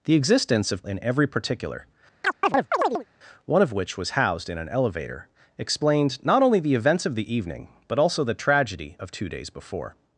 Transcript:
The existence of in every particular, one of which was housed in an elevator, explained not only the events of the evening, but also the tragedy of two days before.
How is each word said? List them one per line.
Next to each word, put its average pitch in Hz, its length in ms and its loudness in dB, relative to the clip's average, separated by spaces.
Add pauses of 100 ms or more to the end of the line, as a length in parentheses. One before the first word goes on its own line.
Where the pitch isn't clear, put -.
The 156 100 4
existence 135 560 2
of 95 160 -6
in 98 160 -6
every 127 240 2
particular, 104 600 -4 (1600)
one 160 180 4
of 131 120 2
which 95 240 -2
was 92 140 -6
housed 95 360 0
in 85 100 -6
an 82 120 -8
elevator, 85 580 -4 (300)
explained 147 680 0
not 233 180 4
only 240 180 4
the 147 140 2
events 139 300 2
of 156 100 -2
the 110 200 -4
evening, 87 340 -6 (180)
but 117 120 -2
also 156 260 2
the 113 100 -2
tragedy 98 640 0
of 95 100 -12
two - 180 -8
days - 220 -10
before. 71 460 -10 (220)